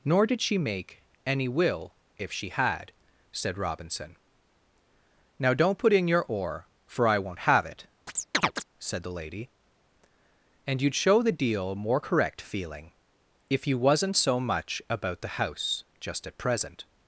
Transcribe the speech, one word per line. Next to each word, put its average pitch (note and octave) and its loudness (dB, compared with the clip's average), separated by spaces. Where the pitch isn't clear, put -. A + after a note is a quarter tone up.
"Nor F3+ 4
did A3+ -2
she - 0
make G#2+ -4
any C3+ 0
will A#2+ 0
if F#2+ -8
she - -8
had," A#2 -2
said F#2 -4
Robinson. E2 -6
"Now B2+ 2
don't E3+ 2
put A3 4
in F#3 4
your E3+ 2
oar, F2+ -4
for A#2+ 2
I G#2+ 4
won't F#2+ -8
have B2 4
it," - -16
said - -6
the F2+ -6
lady. F2 -8
"And C3+ -2
you'd C#3 2
show G#3 4
the A3+ 2
deal G#2 0
more G#2+ 0
correct C#3+ 0
feeling D#2+ -8
if - 0
you C#3 0
wasn't D3+ 4
so B2+ 2
much G#2 -4
about F#2+ -4
the - -8
house - -4
just - -8
at - -12
present. - -4